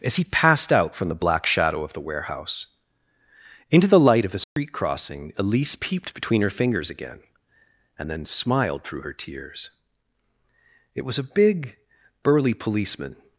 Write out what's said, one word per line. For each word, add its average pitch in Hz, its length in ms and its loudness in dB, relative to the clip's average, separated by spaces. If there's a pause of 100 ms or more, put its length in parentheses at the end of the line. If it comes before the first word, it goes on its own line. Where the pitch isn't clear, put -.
As 131 120 4
he 180 80 2
passed - 500 2
out 90 220 2
from 90 140 -4
the 78 60 -4
black 82 300 0
shadow 80 380 0
of 73 100 -10
the 80 80 -12
warehouse, 76 680 -8 (1000)
into 170 180 8
the 190 120 8
light 117 260 6
of 92 100 -8
a 95 40 -4
street - 340 -6
crossing, 71 640 -6
Elise 113 380 0
peeped - 400 -6
between - 280 0
her 101 80 0
fingers 104 400 -2
again, 65 300 -14 (760)
and 78 120 -8
then 80 160 -6
smiled 120 560 -2
through 71 200 -12
her 71 100 -10
tears. 67 580 -12 (1200)
It 131 100 -8
was 131 140 -4
a 139 60 -4
big, 180 520 0 (480)
burly 143 300 4
policeman. 101 600 -4 (240)